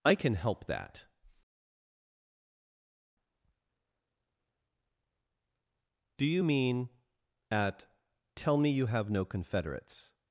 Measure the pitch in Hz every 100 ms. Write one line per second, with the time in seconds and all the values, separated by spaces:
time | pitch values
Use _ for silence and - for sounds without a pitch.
0 | 147 202 131 104 113 98 - 58 50 -
1 | - _ - _ _ _ _ _ _ _
2 | _ _ _ _ _ _ _ _ _ _
3 | _ _ _ _ _ _ _ _ _ _
4 | _ _ _ _ _ _ _ _ _ _
5 | _ _ _ _ _ _ _ _ _ _
6 | _ - 143 175 170 139 127 123 123 _
7 | _ _ _ _ _ 107 101 - - _
8 | _ _ _ - - 147 147 135 123 113
9 | 104 101 95 95 85 98 80 65 - -
10 | - _ _